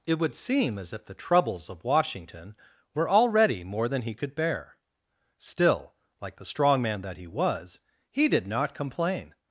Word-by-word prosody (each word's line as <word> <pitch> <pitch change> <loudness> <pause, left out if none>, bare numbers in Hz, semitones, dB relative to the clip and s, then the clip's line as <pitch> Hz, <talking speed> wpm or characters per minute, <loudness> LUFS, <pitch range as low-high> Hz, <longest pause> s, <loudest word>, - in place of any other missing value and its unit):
It 160 -1 +1
would 160 -2 0
seem 250 - +1
as 95 -2 -8
if 110 0 -10
the - - -13
troubles 175 - +1
of 85 -3 -13
Washington 100 - -1 0.4
were 160 +2 0
already 215 - +5
more 105 +6 -2
than 135 +1 -2
he 115 -1 -6
could 140 +5 -7
bear. 160 0 -3 0.6
Still, - - +1 0.3
like - - -10
the - - -16
strong 140 -2 +3
man 110 -4 -2
that 95 -2 -9
he 90 - -13
was, 85 +1 -3 0.3
he 295 +3 +4
did 95 - +1
not 135 +8 -2
complain. 170 +6 -3
135 Hz, 175 wpm, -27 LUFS, 100-165 Hz, 0.6 s, already